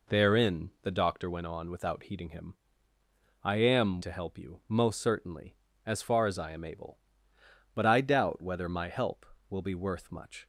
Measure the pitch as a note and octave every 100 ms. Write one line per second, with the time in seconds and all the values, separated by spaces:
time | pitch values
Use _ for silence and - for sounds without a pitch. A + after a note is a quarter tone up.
0 | _ G#2 G2+ A2 A2+ E2+ E2+ _ G2 F#2+
1 | F2 - F2+ F2 E2+ E2 E2+ F2 F2+ D2+
2 | - F#2 E2+ E2 E2 - _ _ _ _
3 | _ _ _ _ G2 G#2 A#2+ B2+ G#2 F2+
4 | F2 F#2 E2 - - - _ A2 A#2 -
5 | A#2+ A2 F2+ D#2 - _ _ _ G#2+ G#2+
6 | - A#2 A2 F#2+ D#2+ D#2+ E2 - - -
7 | _ _ _ _ - - _ - A2 A#2+
8 | C3+ C#3 F#2+ - F2 F2 F2 F2 F2 -
9 | A#2 - - - _ F#2+ F#2 F2+ G2 F2
10 | - D#2+ - -